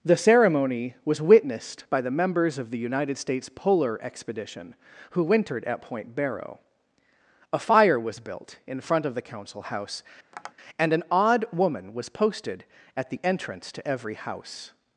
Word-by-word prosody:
The 175 +1 +5
ceremony 145 - +4
was 150 0 -1
witnessed 170 - +5
by 135 - +2
the 125 0 -4
members 170 0 0
of 130 -5 -8
the 125 - -6
United 135 +3 -3
States 130 -2 -5
Polar 170 - +1
Expedition, - - -11 0.4
who 180 - 0
wintered 170 - +1
at 120 -1 -4
Point 120 - -11
Barrow. 140 0 -5 0.9
A - - +1
fire 220 - +6
was 115 0 -7
built 115 - -14
in 130 0 -8
front 160 +2 0
of 145 -5 -4
the 125 - -4
council 105 -3 -14
house, 100 0 -8 0.8
and 160 0 +2
an 160 - +2
odd 220 +6 +4
woman 165 - -2
was 120 - -8
posted 215 -1 -3 0.3
at - - -5
the - - -8
entrance 185 0 -3
to - - -13
every 125 -6 -4
house. - - -11
145 Hz, 160 wpm, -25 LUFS, 120-180 Hz, 0.9 s, fire